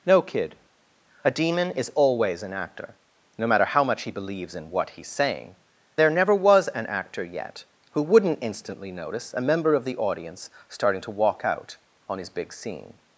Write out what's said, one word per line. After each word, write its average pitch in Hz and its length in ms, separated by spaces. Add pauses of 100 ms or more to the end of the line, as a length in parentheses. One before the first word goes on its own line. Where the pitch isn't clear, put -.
No, 180 200
kid, 101 320 (680)
a 147 60
Demon 170 440
is 131 220
always 113 480
an 95 120
actor, - 420 (420)
no 113 80
matter 107 200
how 143 180
much 123 200
he 110 80
believes 95 440
in 80 140
what 90 220
he's - 180
saying, 95 460 (460)
there 156 100
never 185 240
was 196 340
an 113 180
actor 98 360
yet 87 400 (300)
who 151 100
wouldn't 180 400
instantly 101 480
notice 90 460
a 123 40
member 156 340
of 127 100
the 131 120
audience 85 540 (180)
starting 98 340
to 110 100
walk 104 320
out - 320 (320)
on 95 100
his 92 100
big 87 240
scene. 69 460 (180)